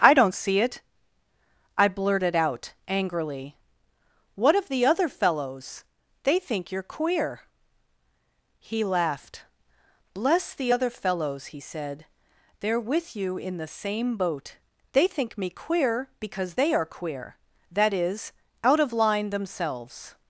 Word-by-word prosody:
'I 280 - +12
don't 230 -9 +7
see 195 0 +1
it,' 245 +3 0 1.0
I 200 - +8
blurted 195 -2 +1
out, 155 -7 0
angrily 165 -7 -3 0.8
'What - - +5
of 400 -2 +1
the 265 -3 0
other 335 +7 +5
fellows? 140 - -2 0.4
They 300 +7 +4
think 215 - -4
you're 190 0 -6
queer!' 325 -1 0 1.2
He 225 -1 -3
laughed. 175 -7 -1 0.7
'Bless 275 - +1
the 250 -3 +2
other 245 0 +3
fellows!' 160 - -2
he 145 - -11
said 145 0 -8 0.5
'They're 225 +3 +1
with 290 +3 -2
you 185 -2 -2
in 185 -1 -6
the 160 -1 -6
same 220 +8 -3
boat! 170 -7 -3 0.3
They 290 +8 +6
think 270 - -4
me 185 -3 -3
queer 265 - 0
because 190 -4 -5
THEY 280 - +2
are 160 - +2
queer 155 -6 -8 0.3
that 210 +2 +4
is, 185 +3 -2 0.3
out 270 +6 +6
of 290 -5 +3
line 215 -2 +2
themselves.' 175 -11 -5
200 Hz, 135 wpm, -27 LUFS, 170-245 Hz, 1.2 s, I